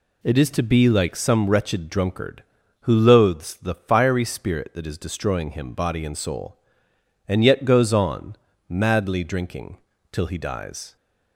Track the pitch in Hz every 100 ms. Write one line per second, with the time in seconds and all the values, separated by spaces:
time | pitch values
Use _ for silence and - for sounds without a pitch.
0 | _ _ 139 123 151 - 113 120 123 107
1 | 87 - - 113 98 104 - 101 80 101
2 | 92 - 50 - _ _ _ _ - 113
3 | 113 120 101 80 - - 98 85 - 113
4 | 131 123 113 - 101 78 - 85 78 76
5 | 82 - 107 90 76 76 65 58 87 82
6 | 78 76 - 64 50 _ _ _ _ _
7 | _ _ - 104 117 135 127 123 113 107
8 | 90 55 50 - _ _ _ 90 110 110
9 | 95 92 82 95 90 65 50 98 _ _
10 | _ - 82 87 76 60 50 - - _
11 | _ _ _